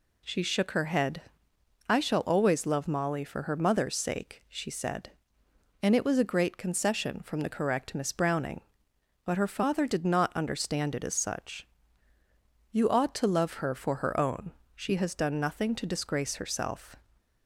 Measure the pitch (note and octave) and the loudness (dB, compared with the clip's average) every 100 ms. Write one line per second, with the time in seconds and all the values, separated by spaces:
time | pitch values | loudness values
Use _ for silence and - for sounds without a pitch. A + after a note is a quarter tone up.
0 | _ _ - - F3 - - E3+ D#3 E3 | _ _ -4 -2 0 0 2 0 2 2
1 | C#3 D#3+ - _ _ _ _ _ - A#3 | 2 -2 -14 _ _ _ _ _ 0 2
2 | - F#3 - F3+ G#3+ D#3 D3+ D3 D#3 C#3 | 4 0 4 4 6 4 2 0 0 -2
3 | C#3+ D3 D3 - D3 D3+ E3+ G#3 C3 - | 0 -4 -6 -6 -4 0 2 2 0 -2
4 | - - - - _ - - - - - | -4 -4 -8 -18 _ -12 -10 -6 -4 -6
5 | - _ _ _ _ _ _ _ G3+ B3 | -10 _ _ _ _ _ _ _ 4 4
6 | C#4 C4 A3+ F3+ F3+ - F#3 F3 G3+ A3 | 4 2 2 2 0 -2 -4 0 0 0
7 | - - - D#3 - - C#3+ C3 - D3 | -4 -6 -6 -4 -4 -2 -2 -2 -4 -6
8 | C3+ - E3+ E3 C3+ - _ _ _ _ | -6 0 0 2 -2 -10 _ _ _ _
9 | _ _ - F3+ G3+ - C4 D4+ C#4 F3+ | _ _ -4 0 0 0 0 2 0 0
10 | F3 F3+ F3 E3+ D#3 C#3+ - D3+ D3 C3 | 2 2 2 0 -4 -4 -2 -2 -2 -4
11 | - - - - - - - _ _ _ | -4 -2 -2 -6 -10 -16 -16 _ _ _
12 | _ _ _ _ _ _ _ A3 A3+ A#3 | _ _ _ _ _ _ _ 2 4 4
13 | C#4+ - G#3+ F3 E3 - C#3 C3 - C3+ | 2 2 2 4 2 -2 -4 -2 -2 -2
14 | C3 - C#3 - F#3 - _ - - F#3 | 0 2 0 -2 -10 -16 _ -10 -2 0
15 | F3+ - D3+ D3 D3 - A3 A#3 F3 F3 | 0 0 0 0 -2 -2 -2 -2 -4 -4
16 | - D3 C#3 - - - - - - - | -2 -2 -2 -6 -6 -4 -4 -6 -12 -20
17 | _ _ _ _ | _ _ _ _